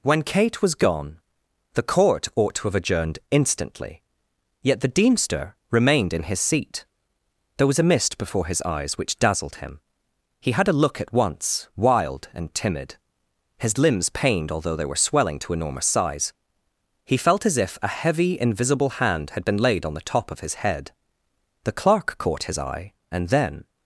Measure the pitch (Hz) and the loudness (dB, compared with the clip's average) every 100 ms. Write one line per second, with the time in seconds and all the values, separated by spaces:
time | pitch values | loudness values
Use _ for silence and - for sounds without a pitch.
0 | 127 156 147 190 226 - 190 156 110 80 | 2 0 2 2 2 2 0 2 2 0
1 | 73 80 _ _ _ _ _ - - 175 | -8 -14 _ _ _ _ _ -6 0 4
2 | 196 95 - - 104 - 104 95 80 87 | 4 2 -2 0 0 0 -2 -2 0 0
3 | 80 76 _ 143 135 - 78 - - 85 | 0 -6 _ 2 2 -2 -6 -10 -12 -14
4 | _ _ _ _ _ _ 131 123 131 180 | _ _ _ _ _ _ 0 2 2 4
5 | 233 240 - 76 73 _ _ 117 127 147 | 4 4 0 -4 -6 _ _ 2 4 4
6 | 90 82 80 98 - 156 - - - _ | 2 -2 -4 -4 0 -2 -2 -14 -14 _
7 | _ _ _ _ _ - 135 139 170 151 | _ _ _ _ _ 0 2 4 4 4
8 | - - 95 98 82 85 87 78 71 - | 2 -4 -4 -2 -2 -4 -2 -4 -4 -6
9 | - - 113 98 73 - 67 69 _ _ | -6 2 2 2 -4 -10 -14 -14 _ _
10 | _ _ _ _ - 120 202 147 147 - | _ _ _ _ -2 0 2 4 2 0
11 | - 117 101 71 - - - - 117 120 | -2 2 0 -2 -4 -4 -8 0 4 4
12 | 76 67 - - 82 - 110 76 67 - | 0 -8 -12 -10 -8 -4 -2 -4 -8 -18
13 | _ _ _ _ _ _ 113 117 156 104 | _ _ _ _ _ _ 0 4 4 2
14 | 85 - 139 95 76 80 82 80 73 71 | -2 0 0 0 -2 -4 -4 -4 -4 -2
15 | - 147 101 73 - 85 78 67 - 117 | 2 2 2 -4 -4 -4 -4 -2 0 0
16 | 85 73 - _ _ _ _ _ _ _ | 0 -4 -8 _ _ _ _ _ _ _
17 | - 131 170 190 220 135 95 - 101 - | -2 2 2 2 2 0 -2 -4 -6 -2
18 | 160 165 180 180 120 104 123 139 139 - | -2 0 0 0 0 0 0 0 0 0
19 | 120 80 71 - 92 101 127 95 78 76 | -2 0 -4 -4 -2 2 2 0 -4 -8
20 | - 123 - - 78 - 104 76 69 _ | -2 -2 -2 -12 -10 -4 -4 -4 -8 _
21 | _ _ _ _ _ _ - - 190 208 | _ _ _ _ _ _ -6 0 2 2
22 | - - 90 76 - 80 67 71 98 _ | 0 -4 -4 -4 -6 -6 -6 -8 -12 _
23 | _ 90 87 139 104 73 - _ | _ -4 0 2 0 -6 -18 _